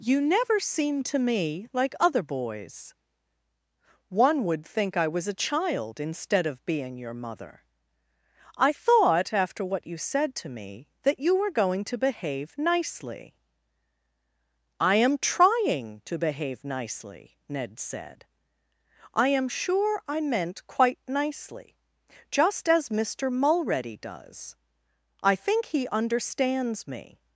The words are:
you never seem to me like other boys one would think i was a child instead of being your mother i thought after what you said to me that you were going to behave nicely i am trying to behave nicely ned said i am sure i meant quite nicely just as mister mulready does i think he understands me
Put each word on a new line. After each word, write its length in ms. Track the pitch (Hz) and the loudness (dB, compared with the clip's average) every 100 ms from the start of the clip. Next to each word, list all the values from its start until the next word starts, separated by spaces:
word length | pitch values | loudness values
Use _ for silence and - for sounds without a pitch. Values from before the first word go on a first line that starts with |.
you 160 | 220 277 | 2 2
never 400 | 285 392 494 427 | 4 4 4 2
seem 440 | - - 294 285 | 2 0 0 0
to 160 | 254 277 | 0 0
me 480 | 247 226 156 156 226 | 2 2 0 -4 -6
like 200 | 247 269 - | -2 -2 2
other 240 | 349 269 | 2 2
boys 720 | 139 135 120 107 95 - - _ _ _ _ _ _ _ _ _ _ _ _ | 0 -4 -2 -4 -8 -14 -20 _ _ _ _ _ _ _ _ _ _ _ _
one 340 | 185 262 311 | 4 4 4
would 200 | 190 160 | 0 -2
think 320 | 156 - 202 180 | -2 -2 0 0
i 100 | 160 | 0
was 200 | 170 185 | 0 -4
a 160 | 190 | -6
child 560 | - 294 370 185 110 113 | -2 -2 0 -2 -4 -6
instead 480 | 151 160 - 196 160 | -6 -6 0 0 2
of 180 | 127 | -4
being 320 | - 156 127 127 | -4 -4 -4 -8
your 160 | 120 | -8
mother 520 | 120 120 110 87 - _ _ _ _ _ _ _ _ - - | -8 -8 -10 -12 -16 _ _ _ _ _ _ _ _ -20 0
i 160 | 269 | 0
thought 580 | - - 466 285 165 185 | 2 4 6 6 4 2
after 320 | 208 185 - | 0 0 -2
what 220 | 185 190 | -4 -4
you 120 | 170 165 | -4 -8
said 360 | - 269 294 - | -2 0 0 -4
to 120 | 151 | -10
me 380 | 120 101 101 151 _ | -10 -10 -12 -16 _
that 160 | 269 - | 0 0
you 160 | 294 | 0
were 160 | 381 403 | 0 0
going 320 | 285 190 185 | 0 0 0
to 160 | 202 226 | -4 -2
behave 580 | 262 240 165 139 147 - | -2 -2 -6 -6 -6 -4
nicely 760 | 311 349 - - 127 101 - _ _ _ _ _ _ _ _ _ _ _ _ _ _ _ | 0 0 -2 -8 -10 -10 -14 _ _ _ _ _ _ _ _ _ _ _ _ _ _ _
i 160 | 170 | 2
am 240 | 208 247 285 | 4 4 2
trying 840 | - - 370 480 392 151 113 107 | -2 6 6 6 2 0 -4 -12
to 120 | - 165 | -8 -2
behave 460 | 160 139 143 123 | -2 -2 -6 -6
nicely 760 | 143 131 113 - 101 82 - _ - | -6 -6 -6 -8 -12 -16 -20 _ -8
ned 320 | 143 117 110 | -6 -6 -8
said 460 | - 113 78 - - _ _ _ _ _ _ _ - | -10 -10 -10 -16 -20 _ _ _ _ _ _ _ -4
i 140 | - 262 | 0 2
am 200 | 269 262 | 2 -2
sure 540 | - - 381 415 427 - | -4 0 2 2 0 -4
i 120 | 302 | -4
meant 460 | 302 226 170 - | 0 0 -2 -6
quite 320 | - - 247 - - | -10 2 2 2 -4
nicely 680 | 277 294 294 - 110 87 _ _ _ _ - _ | -2 -2 -6 -14 -14 -16 _ _ _ _ -20 _
just 360 | - 339 - - | 2 2 2 2
as 220 | 330 - | 2 4
mister 400 | 214 220 - 269 | -2 -2 -4 -2
mulready 680 | 247 285 339 269 143 120 107 | 2 4 4 2 -2 -2 -10
does 580 | 107 85 50 - - - _ _ _ _ _ _ | -10 -12 -14 -18 -18 -20 _ _ _ _ _ _
i 140 | 196 | 2
think 300 | 190 - 440 | 2 2 0
he 220 | - 294 254 | 0 -2 0
understands 1000 | 220 226 233 - - 254 262 247 220 - | -2 0 -2 -4 -2 0 0 -2 -4 -8
me 320 | 127 - - _ | -10 -10 -20 _